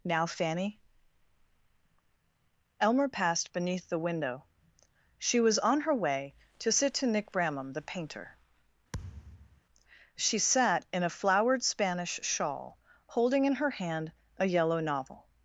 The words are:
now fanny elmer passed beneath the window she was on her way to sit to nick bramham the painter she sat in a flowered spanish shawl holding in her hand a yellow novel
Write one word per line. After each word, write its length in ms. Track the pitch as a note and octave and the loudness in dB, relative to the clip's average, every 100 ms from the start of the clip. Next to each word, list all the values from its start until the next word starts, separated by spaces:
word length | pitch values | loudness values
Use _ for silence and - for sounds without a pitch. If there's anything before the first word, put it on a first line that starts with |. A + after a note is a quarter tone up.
now 220 | F3+ E3 | 0 0
fanny 560 | E3 - E3 E3 G3+ - _ _ _ _ _ _ _ _ _ _ _ _ _ _ _ _ _ _ _ _ | 0 -2 -2 -2 -4 -8 _ _ _ _ _ _ _ _ _ _ _ _ _ _ _ _ _ _ _ _
elmer 280 | G#3+ B3+ C#4 | 2 4 2
passed 460 | - F3 E3+ - | 0 0 0 -4
beneath 360 | F#3 F3 F3+ - | -4 -2 -4 -4
the 120 | E3+ | -4
window 440 | E3+ E3 C#3 B2+ - _ _ _ _ _ _ _ | -2 -2 -4 -6 -14 _ _ _ _ _ _ _
she 200 | - A#3+ | 0 4
was 200 | A3+ G#3 | 4 4
on 220 | G#3 D4 | 2 2
her 120 | D4+ | 0
way 400 | C4 D#3+ C3+ C#3 - _ _ | 0 0 -2 -6 -16 _ _
to 140 | A3+ | 0
sit 240 | A3 C#4 | 2 0
to 120 | - B3+ | 0 0
nick 260 | G#3+ G3+ | 0 -2
bramham 420 | F#3 E3+ C#3+ C3+ | -2 0 -2 -6
the 100 | C#3+ | -10
painter 540 | - F#3 D#3 G#2+ F2 - _ _ _ _ _ - - - - - - _ _ _ _ - - - | -8 -8 -8 -10 -14 -20 _ _ _ _ _ -10 -10 -14 -18 -20 -20 _ _ _ _ -20 -20 -4
she 220 | - G#3+ | -2 0
sat 480 | - B3+ A#3+ E3 - | 2 4 4 2 0
in 120 | F3+ | -2
a 100 | F3 | -2
flowered 500 | - G3 F#3+ A#3 C4 | 0 2 4 4 2
spanish 580 | - - F#3+ F3 F3 - | 0 0 0 0 -4 -6
shawl 560 | - - E3 C3 B2+ - _ _ _ | -4 -2 -2 -4 -10 -18 _ _ _
holding 360 | A#3+ A#3+ C#4 | 0 2 4
in 120 | C#4 C4 | 2 2
her 120 | C#4+ | -2
hand 440 | - F3 D#3+ D#3+ - _ - | -2 -4 -4 -6 -12 _ -4
a 80 | F#3+ | 0
yellow 340 | F3 E3 E3 | 2 2 2
novel 460 | D#3 C#3 C3 C3 _ _ | 0 -2 -6 -16 _ _